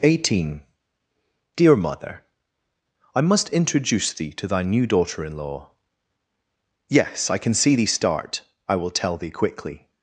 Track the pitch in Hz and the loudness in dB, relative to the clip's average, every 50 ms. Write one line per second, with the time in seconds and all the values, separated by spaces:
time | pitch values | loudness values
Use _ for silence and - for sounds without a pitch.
0 | - 151 165 160 160 - 113 92 80 76 76 73 - _ _ _ _ _ _ _ | 6 4 4 4 0 0 0 0 0 -2 -6 -10 -14 _ _ _ _ _ _ _
1 | _ _ _ _ _ _ _ _ _ _ _ - 170 160 147 107 87 76 69 - | _ _ _ _ _ _ _ _ _ _ _ 4 6 6 6 6 2 -4 -6 -8
2 | - - - - _ _ _ _ _ _ _ _ _ _ _ _ _ _ _ _ | -12 -14 -14 -16 _ _ _ _ _ _ _ _ _ _ _ _ _ _ _ _
3 | _ _ _ 127 147 175 202 202 - - - 170 170 - - 147 127 - 120 98 | _ _ _ 0 2 4 2 2 0 0 0 0 0 2 0 -2 0 0 -2 -2
4 | - - - - 82 76 - - - 90 98 92 90 92 104 120 123 107 110 90 | -2 -4 -6 -8 -10 -8 -8 -10 -4 -2 -2 -2 0 0 0 0 2 2 2 2
5 | 85 - - - 78 78 78 76 73 71 71 69 - _ _ _ _ _ _ _ | 2 2 -4 -10 -10 -8 -8 -10 -8 -8 -10 -10 -12 _ _ _ _ _ _ _
6 | _ _ _ _ _ _ _ _ _ _ _ _ _ _ _ _ _ _ 131 143 | _ _ _ _ _ _ _ _ _ _ _ _ _ _ _ _ _ _ 2 2
7 | 92 - - - - - 92 101 - 117 113 - - 143 143 120 110 101 - - | 2 2 -6 -8 -4 -4 -4 -2 -2 -2 0 2 2 2 4 4 2 0 0 0
8 | - 95 80 76 - - - - _ _ _ _ _ - 98 92 85 90 - - | 0 0 0 -2 -6 -8 -12 -12 _ _ _ _ _ -2 -2 -2 -2 -4 -4 -4
9 | - 92 87 82 87 82 - - 107 98 - - - 80 71 73 _ _ _ _ | -4 -4 -4 -4 -8 -10 -4 -2 -2 -2 -2 -8 -12 -12 -12 -12 _ _ _ _